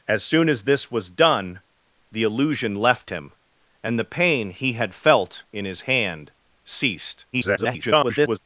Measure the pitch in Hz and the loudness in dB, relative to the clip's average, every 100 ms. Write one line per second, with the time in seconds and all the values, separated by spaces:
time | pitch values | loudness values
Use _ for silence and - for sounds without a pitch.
0 | - 104 - 160 160 127 101 139 - 120 | -2 -2 2 2 2 0 2 0 0 -6
1 | 90 90 165 123 92 90 _ _ _ _ | -6 4 4 4 -2 -12 _ _ _ _
2 | _ 110 110 110 147 127 117 101 117 127 | _ -2 0 2 0 0 -2 2 2 2
3 | - 87 71 _ _ _ _ _ 113 117 | -2 -10 -12 _ _ _ _ _ -4 -2
4 | 110 - 175 139 101 92 131 117 107 - | -4 0 0 0 -4 -4 -6 -2 -6 2
5 | 151 131 92 - - 104 98 90 - 131 | 4 4 2 -10 -12 -8 -6 -6 -2 0
6 | 101 80 73 _ _ _ - - 135 82 | 0 -6 -14 _ _ _ -6 -2 -2 -4
7 | - - - 127 107 98 113 127 120 151 | -12 -14 -8 -6 -2 -2 -2 -4 0 2
8 | 127 113 147 110 | 2 2 0 0